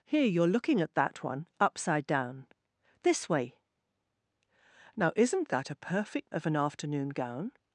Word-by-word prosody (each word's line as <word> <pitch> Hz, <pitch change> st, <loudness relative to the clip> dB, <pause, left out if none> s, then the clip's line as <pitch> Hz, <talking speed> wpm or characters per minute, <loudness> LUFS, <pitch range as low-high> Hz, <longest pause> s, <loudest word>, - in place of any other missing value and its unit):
Here 300 Hz, -2 st, +3 dB
you're 170 Hz, -6 st, +4 dB
looking 240 Hz, -, +3 dB
at 155 Hz, -, -3 dB
that -, -, +1 dB
one 135 Hz, +6 st, -5 dB
upside 170 Hz, -7 st, +2 dB
down! 135 Hz, -3 st, -2 dB, 0.6 s
This 350 Hz, -, +2 dB
way! 130 Hz, -6 st, -1 dB, 1.4 s
Now 160 Hz, -, +3 dB
isn't 290 Hz, -, +3 dB
that 135 Hz, -, -2 dB
a 150 Hz, -, -7 dB
perfect 205 Hz, -, -4 dB
of 170 Hz, -2 st, -4 dB
an 155 Hz, -2 st, +2 dB
afternoon 145 Hz, -1 st, -2 dB
gown? 140 Hz, -, -5 dB
160 Hz, 145 wpm, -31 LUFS, 140-210 Hz, 1.4 s, you're